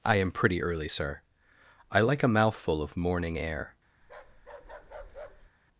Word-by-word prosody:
'I 115 - +4
am 95 -2 +1
pretty 85 +1 +1
early, 80 -3 -3
sir. - - -2 0.7
I 100 - +5
like 140 +7 +2
a 135 - +5
mouthful 110 -8 +2
of 75 +4 -8
morning 90 -2 -2
air.' 80 -2 -6
90 Hz, 125 wpm, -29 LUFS, 80-110 Hz, 0.7 s, I